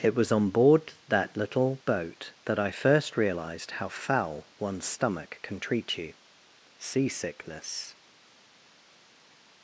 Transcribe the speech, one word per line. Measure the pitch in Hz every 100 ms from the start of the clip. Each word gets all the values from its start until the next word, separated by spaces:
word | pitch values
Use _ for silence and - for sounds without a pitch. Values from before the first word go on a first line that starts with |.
It | 113
was | 117 110
on | 107 101
board | 113 135 156 156 - -
that | 104 92 107
little | 107 131 131 135
boat | - 101 82 - - -
that | - 107
I | 101
first | - 135 151 -
realized | - 104 87 82 82 -
how | - 98
foul | - - 131 87 76 - -
one's | 101 95
stomach | - - 123 85 73 -
can | - 98
treat | - 120 - -
you | 80 - - - - - - -
"seasickness!" | - 131 135 - 85 - - 78 - - - - - _ _ - _ _ - _ _ - _ _ - - _ _